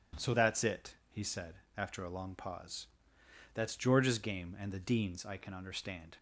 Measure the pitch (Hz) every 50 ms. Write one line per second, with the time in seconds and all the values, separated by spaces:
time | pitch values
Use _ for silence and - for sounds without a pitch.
0 | _ _ - - - 127 117 117 113 110 - - - 107 98 - - - - _
1 | _ _ - 110 101 - - 98 87 82 87 - _ _ _ - 101 - - -
2 | 92 87 90 92 92 95 92 - - 95 90 82 - - - - - _ _ _
3 | _ _ _ _ - - - - - - - 110 110 107 - - - 127 127 135
4 | 131 131 120 110 - 110 101 92 87 87 90 98 101 101 95 95 87 - 123 113
5 | 107 95 87 82 - 104 98 98 - 104 95 92 92 92 90 - - 101 95 85
6 | 82 82 - -